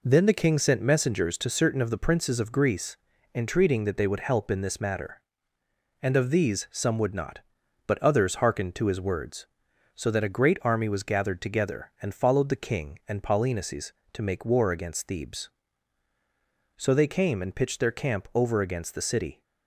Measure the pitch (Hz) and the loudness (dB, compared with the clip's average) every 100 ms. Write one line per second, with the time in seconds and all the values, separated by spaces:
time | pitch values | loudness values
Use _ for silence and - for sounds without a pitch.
0 | 123 143 202 202 165 151 - 117 113 151 | 6 6 6 4 2 4 2 2 2 2
1 | 139 101 85 - 123 - 160 135 117 110 | 2 0 -2 -2 -4 0 0 2 -2 -2
2 | - 165 - 120 107 127 143 90 - - | 0 0 0 -2 -2 2 2 0 -8 -14
3 | _ _ _ 123 113 170 185 117 104 95 | _ _ _ -6 -2 2 4 4 0 0
4 | 101 98 - 120 - 95 98 - 101 92 | 0 0 0 -2 0 -2 -2 -4 -6 -6
5 | - - _ _ _ _ _ _ _ _ | -8 -14 _ _ _ _ _ _ _ _
6 | 131 135 127 170 139 98 - - 120 113 | 0 2 2 2 2 -2 -6 -4 -2 0
7 | 104 98 73 - _ _ _ _ - 104 | -2 -2 -8 -12 _ _ _ _ -4 2
8 | 147 139 92 - 120 - 92 - 107 92 | 4 4 2 2 2 2 -6 -2 -2 0
9 | 92 85 60 - - _ _ _ _ - | -4 -6 -6 -14 -20 _ _ _ _ -4
10 | 117 107 104 95 139 190 120 113 110 101 | -2 0 -2 2 2 4 0 0 0 -4
11 | - 101 101 92 95 107 104 64 - _ | -2 -2 0 -4 -2 -2 -2 -6 -14 _
12 | 104 - 127 139 139 139 - 104 76 92 | -8 2 4 4 2 -2 -4 -6 -6 -14
13 | - 101 - 104 127 113 85 69 - _ | -8 -8 0 0 2 -2 -4 -10 -12 _
14 | _ - 101 92 113 123 104 85 87 - | _ -6 -4 -4 0 2 2 -2 -6 -10
15 | - 92 65 - - _ _ _ _ _ | -8 -8 -8 -12 -14 _ _ _ _ _
16 | _ _ _ _ _ _ _ _ - 135 | _ _ _ _ _ _ _ _ 2 2
17 | 147 - 190 104 92 - 127 - 120 - | 2 2 0 0 -4 -4 -4 -2 -2 -2
18 | 143 101 - 120 123 110 95 87 82 - | -4 -4 -2 -2 2 0 0 -4 -8 -8
19 | - 120 82 - _ _ | -4 -2 -4 -10 _ _